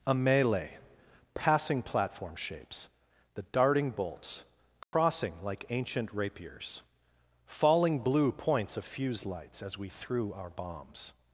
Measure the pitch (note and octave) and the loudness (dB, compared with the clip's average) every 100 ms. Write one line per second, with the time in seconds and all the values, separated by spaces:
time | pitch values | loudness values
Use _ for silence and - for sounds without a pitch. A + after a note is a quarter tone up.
0 | - C3 C3 C3+ B2 G2 D#2+ - - - | 2 4 6 6 6 2 -2 -12 -20 -20
1 | - - _ - - D3+ - C#3 - A#2 | -20 -20 _ 0 2 2 2 -2 0 0
2 | G2 - F2+ E2+ - D#2+ A1+ - - _ | 0 -4 -10 -8 -8 -10 -10 -12 -14 _
3 | _ _ _ - F#2+ B2+ C3 C#3+ C#3+ G#2+ | _ _ _ -12 -2 4 6 4 2 -2
4 | F2+ D#2 - - - _ _ _ - D#3+ | -4 -6 -12 -14 -16 _ _ _ -2 2
5 | E3 - G2+ E2+ G2 G2 - B2 B2 C3 | 2 2 -4 -4 -6 -6 -4 -4 -2 -4
6 | A2 G#2 G2+ - E2+ - - - _ _ | -4 -2 -4 -4 -14 -12 -14 -14 _ _
7 | _ _ _ _ _ - D3+ E3+ E3+ D3 | _ _ _ _ _ 2 6 6 4 2
8 | A#2 D3 C#3+ - - C3+ G2 - - - | 2 4 4 2 0 0 0 -6 -8 -4
9 | C3+ A2 G2 F2 D2 - G2 G2 G2 - | -4 -2 -6 -8 -10 -12 -10 -8 -10 -10
10 | - B2 G#2 F#2+ F2+ F2 F2+ E2 C2+ - | -4 -2 -2 -6 -10 -8 -8 -10 -12 -14
11 | - _ _ | -16 _ _